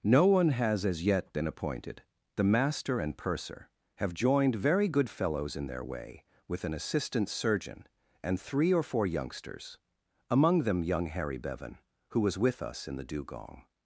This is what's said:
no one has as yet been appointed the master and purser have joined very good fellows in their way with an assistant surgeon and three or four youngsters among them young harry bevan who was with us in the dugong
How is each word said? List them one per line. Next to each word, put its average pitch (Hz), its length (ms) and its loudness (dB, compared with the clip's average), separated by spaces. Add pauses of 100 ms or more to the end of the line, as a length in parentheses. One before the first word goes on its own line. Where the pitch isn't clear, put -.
no 127 220 8
one 185 240 6
has 113 360 2
as 85 180 0
yet 95 280 2
been 76 140 -2
appointed 71 560 -6 (340)
the 104 80 2
master 123 560 2
and 76 180 -2
purser - 520 -6 (280)
have 90 160 -2
joined 131 420 2
very 156 320 2
good 143 220 0
fellows 73 460 -2
in 71 120 -4
their 64 160 -8
way 60 400 -10 (240)
with 90 160 -4
an 80 100 -2
assistant 104 560 -2
surgeon - 580 -2 (360)
and 92 160 0
three 160 340 0
or 170 100 2
four 113 220 -2
youngsters - 720 -6 (520)
among 156 340 4
them 90 200 2
young 85 220 0
harry 76 320 -4
bevan 62 400 -8 (320)
who 120 100 -2
was 101 180 0
with 120 240 0
us - 260 -8
in 71 80 -6
the 67 80 -8
dugong 65 640 -10 (200)